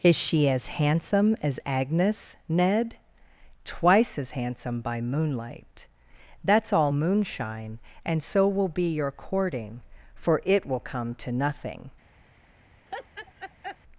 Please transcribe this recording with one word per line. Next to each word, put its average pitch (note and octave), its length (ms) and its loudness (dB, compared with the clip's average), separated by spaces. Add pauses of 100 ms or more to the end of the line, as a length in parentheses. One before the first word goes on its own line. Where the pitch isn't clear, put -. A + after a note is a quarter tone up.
"Is E3+ 120 8
she D3+ 340 2
as C3 160 0
handsome F3+ 760 2
as C3+ 200 -2
Agnes, D3+ 720 -2 (140)
Ned?" F#3+ 480 2 (640)
"Twice G3+ 540 4
as C3+ 140 -6
handsome A#2+ 500 -4
by A#2 180 -4
moonlight." B2+ 840 -4 (580)
"That's G#3+ 300 2
all D3+ 180 4
moonshine, C#3+ 920 -2 (240)
and D#3+ 180 0
so G3 240 2
will G3 220 0
be E3+ 240 -2
your D3 180 -2
courting, C3 720 -4 (340)
for - 300 2
it F#3+ 200 2
will C3 140 -2
come A#2 360 -6
to - 180 -6
nothing." C3 580 -4 (2000)